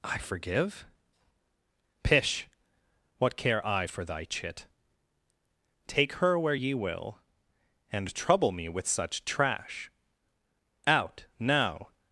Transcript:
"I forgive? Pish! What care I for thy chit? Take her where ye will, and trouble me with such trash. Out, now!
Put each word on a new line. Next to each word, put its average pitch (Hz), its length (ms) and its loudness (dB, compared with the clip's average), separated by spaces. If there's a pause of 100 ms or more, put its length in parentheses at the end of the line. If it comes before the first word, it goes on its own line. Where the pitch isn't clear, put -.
"I - 140 -4
forgive? 101 680 -2 (1160)
Pish! - 440 4 (680)
What 127 200 2
care 113 280 2
I 98 220 0
for - 160 -8
thy 80 220 -6
chit? - 420 -8 (1200)
Take - 260 2
her 180 260 2
where 151 160 0
ye 135 200 -2
will, 101 460 -4 (720)
and 101 220 -2
trouble 165 380 4
me 85 180 -6
with 90 180 -4
such - 380 -4
trash. - 680 -2 (920)
Out, 143 400 2 (140)
now! 120 500 0 (220)